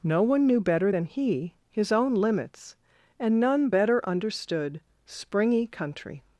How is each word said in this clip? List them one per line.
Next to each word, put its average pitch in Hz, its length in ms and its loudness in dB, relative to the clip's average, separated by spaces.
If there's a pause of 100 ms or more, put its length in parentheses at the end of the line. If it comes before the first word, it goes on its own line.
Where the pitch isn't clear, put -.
No 165 200 2
one 277 240 2
knew 247 120 4
better 180 320 2
than 180 180 0
he 175 500 -4 (160)
his 208 200 -2
own 247 220 2
limits, 202 640 -2 (440)
and 226 220 2
none 269 300 2
better 214 360 2
understood 170 760 -4 (240)
"springy 226 640 0
country." 147 540 -10 (180)